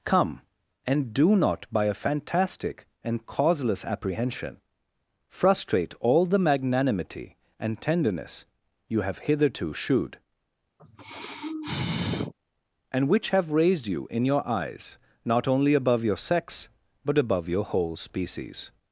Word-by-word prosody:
Come, - - +2 0.4
and 135 -3 0
do 165 - +6
not, 195 - +2
by 105 -1 +2
a 105 - +2
fantastic 170 - -1 0.2
and 115 -1 -4
causeless 140 - +1
apprehension, 110 +3 -4 0.7
frustrate 180 - +2
all 160 +10 +5
the 200 +3 +3
magnanimity 130 - 0 0.2
and 110 -1 -4
tenderness 155 - -1 0.4
you 110 -1 0
have 95 -1 -4
hitherto 150 -1 +1
shewed, - - 0 2.7
and 135 +1 +2
which 210 +5 +3
have 190 -5 +2
raised 160 - +3
you 95 - -4
in 120 +2 -1
your 140 +1 +1
eyes - - -4 0.3
not 120 +2 +1
only 140 +2 +4
above 125 -4 +3
your 100 -3 +2
sex, 170 -1 +1 0.3
but 145 +1 0
above 95 - +1
your 105 +4 0
whole 85 -4 -1
species. 90 +2 -4
130 Hz, 120 wpm, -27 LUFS, 110-150 Hz, 2.7 s, do